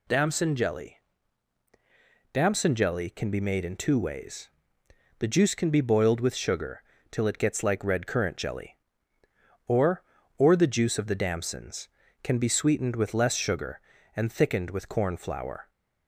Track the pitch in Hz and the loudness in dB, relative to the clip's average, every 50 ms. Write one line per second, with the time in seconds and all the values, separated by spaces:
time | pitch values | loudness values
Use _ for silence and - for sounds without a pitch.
0 | _ _ 120 135 151 160 151 - 175 156 147 123 113 87 78 73 69 52 - _ | _ _ 0 0 2 0 0 0 0 0 2 0 0 -2 -2 -6 -10 -14 -16 _
1 | _ _ _ _ _ _ _ _ _ _ _ _ _ _ _ _ _ _ _ _ | _ _ _ _ _ _ _ _ _ _ _ _ _ _ _ _ _ _ _ _
2 | _ _ _ _ _ _ - 127 156 196 214 - - 175 127 110 107 87 85 90 | _ _ _ _ _ _ -2 2 2 2 2 2 2 2 4 4 2 0 2 -4
3 | 87 87 _ - 127 104 98 101 98 101 98 95 90 85 92 - - - 143 120 | -6 -8 _ -6 -4 -2 -2 -2 0 0 -2 -2 -2 -4 -8 -4 0 0 2 2
4 | 92 78 71 65 - - - - - _ _ _ _ _ _ _ _ _ - _ | 0 -2 -6 -8 -12 -14 -16 -16 -18 _ _ _ _ _ _ _ _ _ -20 _
5 | _ _ _ _ 117 110 - 170 208 196 - - 180 165 147 151 131 117 110 107 | _ _ _ _ -4 0 4 4 4 4 2 -2 -2 2 2 2 4 4 4 6
6 | 110 110 120 117 120 127 - - - - 95 80 80 65 64 - _ _ _ _ | 6 4 4 4 0 -2 -2 -2 -2 -2 -2 -2 -2 -10 -10 -14 _ _ _ _
7 | _ _ - - 110 107 101 - - 107 - - - 104 101 95 - 98 92 90 | _ _ -4 -2 -2 -2 0 0 -2 -2 0 0 0 0 0 0 0 0 0 0
8 | 87 - - 127 104 85 - - - 71 62 64 - - _ _ _ _ _ _ | -2 -4 -2 -2 -2 -2 -4 -6 -8 -6 -6 -8 -12 -14 _ _ _ _ _ _
9 | _ _ _ _ _ _ _ _ _ _ _ _ _ - - 120 135 170 185 - | _ _ _ _ _ _ _ _ _ _ _ _ _ 0 2 4 4 2 0 -2
10 | _ _ _ _ _ _ _ - 135 151 180 170 175 139 - 120 117 113 - - | _ _ _ _ _ _ _ 4 6 6 6 6 4 2 4 2 2 2 0 -2
11 | 104 110 101 95 101 90 85 82 85 - - 64 58 58 - - - _ _ _ | -2 -4 -2 -2 -2 -4 -4 -4 -6 -8 -10 -10 -12 -12 -14 -14 -14 _ _ _
12 | _ _ _ _ - - 131 117 123 117 - - - 151 156 - 131 123 117 117 | _ _ _ _ -4 -2 0 0 2 0 0 2 2 2 2 2 -2 -4 0 -2
13 | 107 - - 110 120 120 - - - - 95 76 73 65 - - _ _ _ _ | -2 0 2 0 2 2 0 -2 -2 -2 -2 -2 -4 -10 -10 -14 _ _ _ _
14 | _ _ _ - 113 113 - - 156 - - 98 90 87 95 95 - - - 113 | _ _ _ -4 -4 -4 2 0 0 2 2 -4 -4 -4 -6 -8 -8 -4 -2 -2
15 | 104 92 87 - - - 76 65 64 65 55 - - _ _ _ _ _ _ _ | 0 -2 -2 -6 -6 -8 -8 -6 -6 -8 -10 -12 -16 _ _ _ _ _ _ _
16 | _ | _